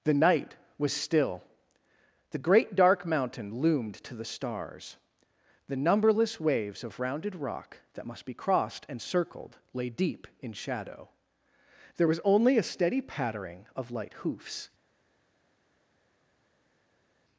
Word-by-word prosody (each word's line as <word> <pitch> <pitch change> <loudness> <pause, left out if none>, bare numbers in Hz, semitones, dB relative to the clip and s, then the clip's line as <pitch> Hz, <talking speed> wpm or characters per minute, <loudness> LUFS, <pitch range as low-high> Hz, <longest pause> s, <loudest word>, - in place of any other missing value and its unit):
The 155 - +4
night 140 - +4 0.2
was 145 -1 0
still; 145 - +1 0.9
the - - -4
great 190 - +5
dark 185 0 +7
mountain 125 -8 -3
loomed 145 -10 +2
to - - -12
the 115 -1 -8
stars; - - -7 0.7
the 135 - -3
numberless 215 +8 +4
waves 115 -11 0
of 115 -1 -10
rounded 145 +10 -3
rock 140 -9 -7 0.2
that - - -10
must - - -12
be - - -8
crossed - - 0
and 120 - -9
circled 175 -2 -3 0.2
lay 125 -1 -3
deep 165 +9 -3
in 120 -4 -9
shadow. - - -7 0.9
There 170 - +4
was 160 0 +3
only 225 +6 +6
a 215 - +2
steady 185 +9 +1
pattering 105 - -6
of 125 -2 -7
light 110 -3 -7
hoofs. - - -6
145 Hz, 130 wpm, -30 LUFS, 120-180 Hz, 0.9 s, dark